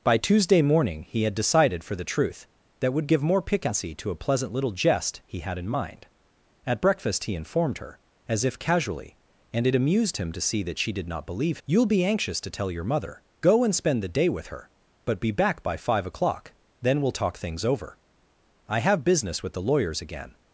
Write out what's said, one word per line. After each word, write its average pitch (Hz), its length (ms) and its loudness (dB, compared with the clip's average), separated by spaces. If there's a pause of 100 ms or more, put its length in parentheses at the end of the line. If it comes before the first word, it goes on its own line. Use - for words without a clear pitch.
By 120 140 6
Tuesday 190 460 6
morning 139 400 4
he 113 200 0
had 107 120 0
decided 110 480 2
for - 120 -4
the 87 100 -6
truth; - 420 -2 (320)
that 131 120 2
would 147 140 -2
give 143 160 4
more 175 200 2
piquancy 107 520 -2
to - 160 -6
a 90 60 -2
pleasant 131 360 -2
little 127 200 -2
jest 98 560 0
he 87 140 -8
had 90 180 -4
in 90 100 -6
mind. - 380 -6 (580)
At 123 160 -2
breakfast 185 440 0
he 101 100 -2
informed 127 420 -2
her, 71 220 -14 (280)
as 110 160 0
if 127 140 -2
casually, 131 580 -2 (380)
and 117 140 2
it 131 80 4
amused 170 420 2
him 87 140 -4
to 85 100 -6
see 107 220 -2
that 82 160 -6
she - 120 -2
did 92 160 -4
not 82 200 -6
believe. 135 380 -2
'You'll 220 200 4
be 196 180 2
anxious 196 380 -2
to 98 80 -8
tell 98 200 -4
your 85 140 -4
mother. 123 400 -4 (160)
Go 226 240 4
and 214 100 2
spend 127 300 0
the 95 40 -6
day 143 200 0
with 92 200 -4
her, 64 220 -14 (340)
but 110 160 -2
be 113 120 0
back 180 320 0
by 85 120 -2
five 104 300 0
o'clock; - 480 -4 (260)
then 135 220 0
we'll 135 80 2
talk 98 260 -2
things 82 280 -6
over. 117 340 -2 (680)
I 107 100 -2
have 160 240 2
business 113 400 0
with 92 120 -6
the 92 80 -4
lawyers 101 380 0
again. 73 360 -14 (180)